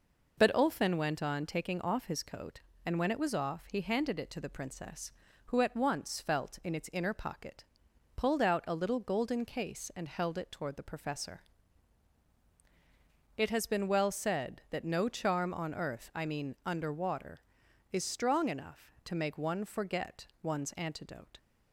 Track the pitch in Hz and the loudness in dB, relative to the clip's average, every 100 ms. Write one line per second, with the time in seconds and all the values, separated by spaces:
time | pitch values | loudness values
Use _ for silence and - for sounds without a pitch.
0 | _ _ _ - 214 - 311 - 196 170 | _ _ _ 6 6 8 4 6 4 4
1 | 151 156 147 143 151 175 175 180 170 233 | 2 0 0 0 0 -2 0 -2 0 -2
2 | - 156 - - - - - - - 170 | -2 -4 -4 -8 -10 -12 -20 -8 -2 2
3 | 175 233 302 190 139 165 - 202 175 233 | 2 2 0 2 0 -4 -4 -4 0 0
4 | 294 170 135 160 139 - 135 - 196 165 | 2 -2 -4 -6 -8 -6 -8 -8 -12 -10
5 | - - - - - 247 240 233 269 160 | -14 -14 -20 -20 0 2 2 2 2 2
6 | - - - 147 - - 180 160 - 180 | -2 -6 0 0 0 -6 -4 -4 -2 -2
7 | 180 220 - - - - - _ _ _ | -2 -2 -6 -8 -12 -14 -20 _ _ _
8 | _ - 254 302 208 170 - 165 185 247 | _ 0 2 6 6 4 2 -2 2 0
9 | 202 196 233 240 233 254 180 - - - | 2 0 2 -2 -2 -4 -4 -6 -10 -8
10 | 156 - 170 170 - - 147 139 - 156 | -8 -2 -2 -2 -8 -6 -6 -6 -10 -6
11 | - 143 - 87 - _ _ _ _ _ | -4 -4 -8 -10 -20 _ _ _ _ _
12 | _ _ _ _ _ _ _ _ _ _ | _ _ _ _ _ _ _ _ _ _
13 | _ _ _ - 214 226 - 208 196 196 | _ _ _ -2 2 2 2 0 4 4
14 | 202 196 220 165 127 - - 156 165 165 | 4 2 0 0 -2 -8 -8 -4 0 2
15 | 233 - 202 180 180 175 160 185 165 113 | 2 2 2 2 0 -2 -4 -2 -2 -4
16 | - 170 156 151 143 - 185 170 156 151 | -8 -4 -2 -2 -4 -6 -4 -2 -2 -2
17 | 185 151 - - _ _ _ _ _ 190 | -2 -2 -6 -16 _ _ _ _ _ -2
18 | - - 240 302 285 139 160 - - - | -2 2 4 4 4 0 -6 -16 -20 -20
19 | - 170 151 147 156 180 208 - 196 180 | -4 0 0 0 0 0 -2 -4 -2 -2
20 | - - - _ 160 151 139 - 160 - | -4 -10 -20 _ -2 -2 -2 -4 -6 -6
21 | 139 123 - - _ _ _ | -12 -14 -16 -20 _ _ _